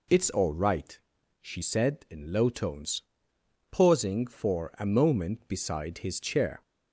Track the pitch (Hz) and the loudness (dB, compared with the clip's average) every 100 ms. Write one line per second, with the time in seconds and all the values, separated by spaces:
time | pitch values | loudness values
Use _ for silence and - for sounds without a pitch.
0 | _ 180 - 101 90 78 101 92 - - | _ 2 4 2 0 2 0 0 -4 -20
1 | _ _ _ _ - - - 110 127 147 | _ _ _ _ -12 -8 -4 0 0 -2
2 | - 80 73 98 123 - 82 73 76 - | -14 -14 -4 2 2 0 -6 -6 -8 -8
3 | _ _ _ _ _ _ _ - 185 160 | _ _ _ _ _ _ _ 4 4 6
4 | 98 101 120 - 107 87 82 - 104 107 | 2 -2 -4 -4 -2 -2 -4 -6 0 4
5 | 160 120 85 117 _ 95 - 80 78 87 | 4 2 -2 -6 _ -8 -4 -6 -6 -8
6 | 98 - - 151 98 - _ _ _ | -8 -8 -2 0 -2 -4 _ _ _